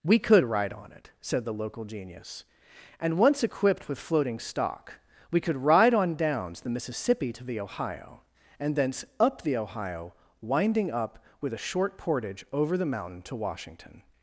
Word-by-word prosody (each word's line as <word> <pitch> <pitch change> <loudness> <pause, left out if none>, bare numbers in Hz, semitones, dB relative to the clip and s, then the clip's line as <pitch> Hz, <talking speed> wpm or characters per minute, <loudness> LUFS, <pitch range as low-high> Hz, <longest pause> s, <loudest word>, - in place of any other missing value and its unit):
We 210 +9 +6
could 210 -6 +7
ride 105 -4 -1
on - - -16
it, - - -22
said 120 - -2
the 115 - -4
local 110 +1 -6
genius; 100 -5 -12 0.6
and, 165 0 0
once 275 +6 +6
equipped 200 -6 +1
with 140 - -4
floating 140 -8 0
stock, - - -5 0.4
we 170 0 +3
could 165 -4 -1
ride 165 - +7
on 185 -7 +3
downs 135 - -2
the 125 - -7
Mississippi 125 - -1
to 120 +2 -15
the 125 -3 -5
Ohio, 100 -1 -8 0.4
and 145 +1 -1
thence 135 -3 0
up 240 +5 +4
the 145 -6 0
Ohio, 95 -6 -6 0.3
winding 185 - +1
up 110 -1 -5 0.2
with 140 -4 -4
a - - -4
short 195 - -2
portage 110 - -3
over 150 +5 +1
the 185 - -1
mountain 90 - -5
to - - -9
Washington. - - -9
135 Hz, 175 wpm, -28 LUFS, 110-175 Hz, 0.6 s, could